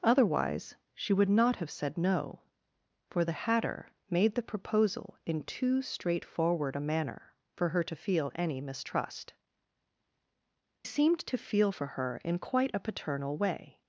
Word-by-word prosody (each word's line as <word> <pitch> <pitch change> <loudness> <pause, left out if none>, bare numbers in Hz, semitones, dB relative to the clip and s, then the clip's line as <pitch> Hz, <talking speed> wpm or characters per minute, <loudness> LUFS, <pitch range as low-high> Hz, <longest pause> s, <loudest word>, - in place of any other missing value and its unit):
Otherwise 240 0 +3 0.2
she 205 - 0
would 200 0 +5
not 230 +4 +5
have 165 -5 -5
said, 145 +1 -4
"No," 180 -1 0 0.7
for 175 - +2
the 165 -3 -3
hatter 230 0 0 0.2
made 195 +4 +4
the 245 - 0
proposal 210 -2 0
in 160 -3 -2
too 260 0 +1
straightforward 170 - -1
a 140 - -2
manner 155 0 -3 0.2
for 175 -1 +1
her 175 +1 +2
to 165 - -6
feel 160 -5 0
any 160 -6 -1
mistrust. 135 0 -5 1.5
Seemed 315 +3 +3
to 255 - -2
feel 210 -3 +2
for 145 -7 -4
her 130 -2 -4
in 170 +1 0
quite 255 +6 +1
a 200 - 0
paternal 145 -9 -4
way. 175 -8 -3
175 Hz, 145 wpm, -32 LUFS, 155-215 Hz, 1.5 s, would